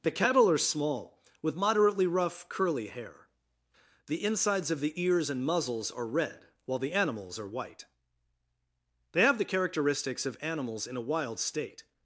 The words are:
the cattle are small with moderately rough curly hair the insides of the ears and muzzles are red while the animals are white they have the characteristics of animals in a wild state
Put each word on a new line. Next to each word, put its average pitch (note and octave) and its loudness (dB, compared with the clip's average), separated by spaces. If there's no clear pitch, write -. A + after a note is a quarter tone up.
the A#3+ 2
cattle A#3+ 6
are D#3+ 6
small D3 -2
with D#3 0
moderately G3+ 4
rough F3 0
curly D3+ 0
hair G2 -12
the D#3 -2
insides G3+ 0
of D3+ 0
the D3+ -2
ears F3 2
and C3 -2
muzzles B2 0
are A#2+ -4
red C#3 -2
while C3 -2
the C#3 -4
animals A2 -2
are G#2+ -8
white G#2+ -8
they E3+ 2
have B3+ 4
the G#3 0
characteristics D3 -2
of B2+ -4
animals B2+ -6
in B2+ -6
a A#2+ -4
wild C3 -4
state - -6